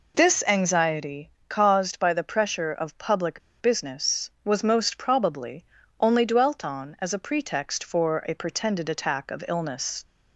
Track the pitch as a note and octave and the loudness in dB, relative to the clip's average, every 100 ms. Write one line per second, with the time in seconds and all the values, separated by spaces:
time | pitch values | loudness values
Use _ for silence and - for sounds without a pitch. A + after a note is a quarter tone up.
0 | _ - F4 - - G3+ F3+ F3+ E3 D#3 | _ 4 6 4 2 2 2 2 2 0
1 | D3 C#3+ D#3+ _ _ - G#3 G3 F#3 - | -6 -12 -14 _ _ 4 6 6 2 0
2 | F3 E3+ E3 A3 G#3 - D#3+ - D#3+ _ | 0 0 -2 -2 -2 -2 -4 -4 -8 _
3 | - G3+ E3+ - _ _ A#3+ A#3 C#3 C3 | -2 0 0 -6 _ _ 0 0 -4 -6
4 | - - - _ G#3 G#3 G#3+ A3+ G#3+ - | -4 -4 -6 _ -2 0 4 2 0 -4
5 | - C4 F#3+ C#3+ A#2+ C#3+ _ _ _ _ | 0 2 2 -2 -10 -12 _ _ _ _
6 | A3 A#3 A#3 A#3 C4+ D4 D#3 C#3 C3+ - | 2 4 4 4 4 0 -8 -8 -10 -8
7 | F3+ G3+ - D4+ - C#3+ C#3+ - - F3 | -6 -6 -4 -4 -2 -6 -4 -8 -2 0
8 | E3 D#3 - D#3+ E3+ - A3 F#3+ D#3 D#3 | 0 0 -4 -6 -6 -4 -2 -2 -4 -4
9 | D#3+ C#3 - D3 - E3+ D#3 B2+ - - | -2 -4 -6 -10 -4 -4 -4 -6 -8 -8
10 | - _ _ | -14 _ _